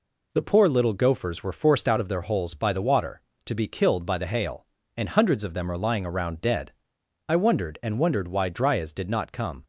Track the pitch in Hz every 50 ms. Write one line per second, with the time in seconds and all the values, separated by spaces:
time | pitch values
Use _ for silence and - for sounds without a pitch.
0 | _ _ _ _ _ _ _ 160 156 - - 214 208 170 131 123 120 117 104 -
1 | 127 131 131 - - - 85 - - 98 90 - - 156 147 - - 131 113 113
2 | 104 92 98 90 82 95 107 98 90 85 - - 107 104 95 95 98 123 139 123
3 | 82 65 - - _ _ _ _ _ - 117 104 110 - - - 202 180 107 90
4 | 85 87 95 87 87 82 107 120 101 78 62 - _ _ _ _ _ _ _ -
5 | 110 90 - 208 226 202 147 107 104 92 80 92 87 90 87 87 98 113 117 104
6 | 92 87 85 92 87 85 82 80 - 117 117 80 69 - _ _ _ _ _ _
7 | _ _ _ _ _ - 160 175 190 233 202 113 90 78 76 - - 113 104 117
8 | 156 175 143 101 90 87 87 98 95 92 85 - 123 143 135 95 82 78 - -
9 | 92 90 113 110 87 - - - 117 87 71 64 67